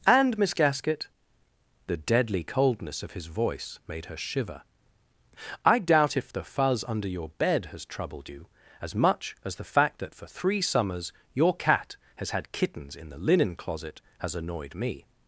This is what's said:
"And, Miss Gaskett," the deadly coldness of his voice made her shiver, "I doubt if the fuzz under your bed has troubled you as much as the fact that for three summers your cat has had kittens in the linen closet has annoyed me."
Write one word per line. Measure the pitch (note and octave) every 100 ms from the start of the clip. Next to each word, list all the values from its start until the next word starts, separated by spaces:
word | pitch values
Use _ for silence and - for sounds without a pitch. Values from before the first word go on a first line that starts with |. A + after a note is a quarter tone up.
| -
"And, | B3+ C4 G#3
Miss | G3
Gaskett," | - D3 C#3 - D#3 - _ _ _ _ _ _ _
the | - E2+
deadly | D2 A#2 A2+ F#2+
coldness | E2 C3 C3+ A#2 D#2 -
of | -
his | F#2+ D#2+
voice | D#2+ A2+ D2 - - -
made | D#2+
her | D#2+ D#2+
shiver, | - C#3 G2+ C#2+ _ _ _ _ _ _ _ - - -
"I | - A#3+
doubt | E3 D#3 D3 -
if | -
the | -
fuzz | - - C3+ B2 A2+
under | A2 G2
your | F2+ D#2+
bed | _ E3+ D3+
has | F2+ E2
troubled | - - E2+ D2+ C#2+
you | C#2+ - _ _ -
as | E2+
much | G2 E3 - - -
as | G2 -
the | G#2
fact | - D3 -
that | F2+
for | - -
three | - F3+ G#3
summers | F3+ B2+ G2+ F2+ F2 _ _
your | B2+ E3+ F3
cat | D#3 C#3 - - _ -
has | G2
had | G2+ -
kittens | - F#3 - C#2
in | C#2+ D#2
the | C#2+
linen | G2+ F3+ A2 E2+
closet | - D#2+ D#2 - _ _
has | F2
annoyed | E2+ E2 E2+ C#2+
me." | F2 A#2+ D2 _ _